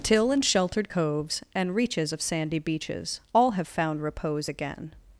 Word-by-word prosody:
Till 220 +3 +5
and 275 0 +3
sheltered 200 -1 +3
coves, 155 -3 -1
and 185 0 -1
reaches 225 -10 +1
Of 160 - -5
sandy 160 -1 -1
beaches, 150 - -4
All 245 +3 +7
have 180 -4 -3
found 155 -2 -2
repose 150 0 -3
again. 150 +1 -7
160 Hz, 160 wpm, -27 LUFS, 150-200 Hz, -, All